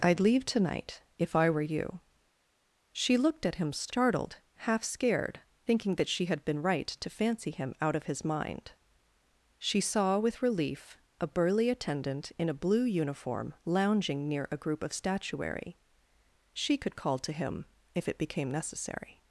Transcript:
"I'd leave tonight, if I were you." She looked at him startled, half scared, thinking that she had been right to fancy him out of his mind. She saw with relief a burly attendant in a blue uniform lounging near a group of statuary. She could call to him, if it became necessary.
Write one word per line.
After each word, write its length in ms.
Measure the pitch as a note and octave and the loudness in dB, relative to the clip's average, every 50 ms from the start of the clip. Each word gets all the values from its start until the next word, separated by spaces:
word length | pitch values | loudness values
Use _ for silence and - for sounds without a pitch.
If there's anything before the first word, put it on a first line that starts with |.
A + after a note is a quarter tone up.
| - | 6
"I'd 160 | F3 F3 F3+ | 4 6 8
leave 260 | F#3+ A3 A#3+ C4 B3+ | 8 6 6 6 2
tonight, 580 | - - A#3+ F#3+ D#3+ - - - - - - _ _ _ - | 2 4 4 4 4 2 -2 -6 -8 -16 -16 _ _ _ -2
if 160 | E3+ - - | -2 2 4
I 140 | D#3+ D#3+ E3 | 4 4 6
were 100 | D#3+ D3+ | 4 2
you." 380 | D3+ D#3 D#3 D3+ - - - F3 _ _ _ _ _ _ _ _ _ _ _ _ _ _ _ _ _ _ | 0 0 -2 -2 -4 -4 -8 -12 _ _ _ _ _ _ _ _ _ _ _ _ _ _ _ _ _ _
She 260 | _ - - - B3 | _ -4 2 2 4
looked 280 | B3 B3+ D#4+ D#4 - - | 4 4 2 2 2 -4
at 100 | F3+ - | -4 -2
him 160 | - F3 D3 | 0 -2 -2
startled, 680 | C#3 - - - - - B3+ B3 F#3 - - - - - _ _ _ - - | -2 -6 -8 -4 0 2 2 2 2 0 -2 -4 -8 -20 _ _ _ -6 -2
half 160 | - A3+ A3+ - | -2 0 0 -2
scared, 580 | - - - - B3 G3 C#3+ - - - - - _ _ _ _ | -6 -4 0 2 2 2 2 0 -4 -8 -10 -20 _ _ _ _
thinking 320 | - A#3 A3+ - G3+ E3 | 0 0 2 2 0 0
that 140 | D#3 D3+ - | 2 0 0
she 160 | - - F#3 | 0 -2 0
had 180 | F3 F#3+ D3 _ | -2 -2 -2 _
been 200 | - D3+ D3 D3+ | -2 -2 0 0
right 240 | F#3+ F#3 C#3+ - | 0 0 0 -2
to 220 | - - _ - - | -6 -8 _ -10 -10
fancy 420 | - - G#3+ A3+ A#3 - - E3 | -4 -2 0 0 0 -2 -4 -8
him 240 | D#3 - C#3 C3 - _ | -4 -4 -6 -6 -4 _
out 160 | D3+ D#3 D3 | 0 0 0
of 100 | D#3 - | 0 -2
his 200 | - C#3+ - - | -4 -6 -2 -2
mind. 460 | D#3+ D#3 D3 - - - - _ - - _ _ _ _ _ _ _ _ _ _ _ _ _ _ _ _ _ | -2 -2 -2 -2 -4 -6 -10 _ -16 -20 _ _ _ _ _ _ _ _ _ _ _ _ _ _ _ _ _
She 200 | - - - G3+ | -6 0 0 0
saw 380 | - - - A3 G3 F#3+ F#3+ | 0 2 0 2 2 4 2
with 240 | G3+ G#3+ A#3 - - | 2 2 0 0 2
relief 560 | - B3 A3+ F3 D3+ C3+ C#3 - - - - - _ _ _ _ | 0 0 2 2 0 -2 -2 -8 -12 -20 -20 -20 _ _ _ _
a 80 | F3 | -6
burly 420 | D#3+ _ F3+ E3+ F3 G3 A3 A#3 A#3+ | -2 _ 2 2 4 4 4 2 2
attendant 640 | B3 - - - D3 C#3+ C3 C#3 C3+ C#3 D3+ - - - | 0 0 -2 -4 -4 -2 -2 -4 -4 -4 -8 -10 -4 -2
in 100 | E3+ E3 | -2 -2
a 40 | C#3+ | -2
blue 300 | C3 - F3+ G#3 A#3 B3+ | -2 0 2 2 2 2
uniform 680 | B3 G3 E3+ D#3 C#3+ C#3 - - B2+ A#2+ G#2 A2+ - - _ _ | 2 2 0 0 0 -4 -6 -6 -4 -4 -4 -4 -8 -10 _ _
lounging 640 | E3 E3+ F#3+ G3 G3+ G#3+ G#3 F3+ - C#3+ C#3+ C#3+ | 0 2 2 4 4 4 2 2 0 -2 -2 -2
near 200 | D3 D3 C#3+ C#3 - | -2 -2 -2 -2 -4
a 140 | D3+ C#3+ - | -6 -6 -2
group 180 | D#3+ D3+ D3+ | -4 -2 -2
of 120 | - D3+ - | -4 -6 -6
statuary. 840 | - - F#3+ F#3+ G3 - - - C#3+ D#2+ D#2+ - - - F3 F3 _ _ _ _ _ _ _ _ _ _ _ _ _ _ _ | -4 -2 -2 -2 -2 -4 -6 -6 -6 -6 -6 -6 -6 -8 -10 -14 _ _ _ _ _ _ _ _ _ _ _ _ _ _ _
She 260 | _ - - - C#4+ | _ -6 0 0 0
could 180 | C4+ - - - | 0 0 -6 -6
call 240 | - - D#3 C3+ C3 | -2 -2 -2 0 0
to 120 | - - | -2 -6
him, 360 | D3+ D3+ C#3 B2+ - - D3+ - _ _ _ _ _ | -4 -4 -4 -4 -4 -6 -10 -12 _ _ _ _ _
if 140 | F3+ - | -4 -2
it 100 | - - | -2 -2
became 320 | - D#3 - - - C#3+ B2+ | -2 -4 -4 -2 -4 -4 -2
necessary. 720 | C3 D#3 - - - - - - - - - - - _ _ _ | -4 -4 -4 -6 -8 -8 -8 -8 -8 -8 -10 -12 -20 _ _ _